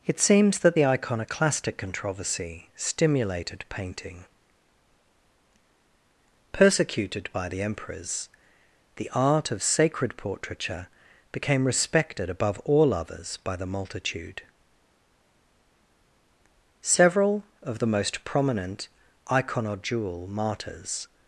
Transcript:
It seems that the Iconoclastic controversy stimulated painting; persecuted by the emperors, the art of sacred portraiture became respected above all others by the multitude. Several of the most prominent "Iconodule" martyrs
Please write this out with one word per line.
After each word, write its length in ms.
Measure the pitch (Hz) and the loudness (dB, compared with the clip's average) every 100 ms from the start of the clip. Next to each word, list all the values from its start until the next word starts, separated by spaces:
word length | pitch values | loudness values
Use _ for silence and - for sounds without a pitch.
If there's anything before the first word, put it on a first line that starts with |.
It 160 | - 156 | -4 0
seems 400 | - 202 208 202 | 4 6 6 6
that 180 | 175 | 4
the 100 | 165 | 6
Iconoclastic 920 | 139 131 - 113 110 - 156 - - - | 4 2 0 -4 -4 0 0 0 -4 -6
controversy 920 | 98 92 101 95 90 - 85 82 - - | -8 -6 -6 -6 -6 -6 -6 -10 -18 -8
stimulated 880 | - - 160 143 104 87 85 - - | -8 0 2 4 0 -2 -6 -12 -10
painting; 560 | - 92 95 92 87 92 _ _ _ _ _ _ _ _ _ _ _ _ _ _ _ _ _ _ _ _ _ _ | -8 -8 -10 -14 -16 -20 _ _ _ _ _ _ _ _ _ _ _ _ _ _ _ _ _ _ _ _ _ _
persecuted 800 | - 98 - - - 98 104 - | 6 6 6 -2 -2 -6 -6 -8
by 160 | 101 90 | -6 -6
the 140 | 92 | -4
emperors, 680 | 104 101 - 85 87 - - _ _ _ _ _ _ - | -4 -6 -10 -12 -8 -8 -10 _ _ _ _ _ _ -10
the 120 | 107 | -4
art 380 | 120 135 151 - | 2 4 2 0
of 100 | 101 | -4
sacred 540 | - - 156 - 117 - | 0 2 2 2 -4 -4
portraiture 720 | 104 95 - - - 87 90 _ _ _ _ | -8 -8 -10 -8 -8 -8 -12 _ _ _ _
became 340 | - - 135 | -6 0 2
respected 640 | 131 117 - 160 151 - 90 | 2 0 2 0 0 -6 -6
above 300 | 87 107 98 | 0 -2 0
all 280 | - 147 151 | 2 4 6
others 460 | 90 82 82 - - | 2 -4 -10 -12 -8
by 100 | - | -8
the 120 | 92 92 | -6 -4
multitude. 760 | 98 92 95 - - 87 92 - _ _ _ _ _ _ _ _ _ _ _ _ _ _ _ _ _ _ _ _ _ _ _ | -6 -6 -6 -8 -8 -12 -14 -18 _ _ _ _ _ _ _ _ _ _ _ _ _ _ _ _ _ _ _ _ _ _ _
Several 640 | - - 175 190 202 208 - _ | -2 6 6 6 2 0 -6 _
of 160 | - 110 | -8 0
the 80 | 117 | 2
most 380 | 104 98 - | 2 0 -4
prominent 640 | - 143 139 110 92 101 - _ _ _ - | -2 0 2 0 -4 -8 -14 _ _ _ 0
"Iconodule" 1000 | 131 127 - 107 101 - 117 101 87 92 | 0 0 -2 -2 -4 -4 -4 -4 -6 -6
martyrs 800 | 104 107 101 - 82 90 - - _ | -2 -2 -2 -8 -12 -10 -10 -10 _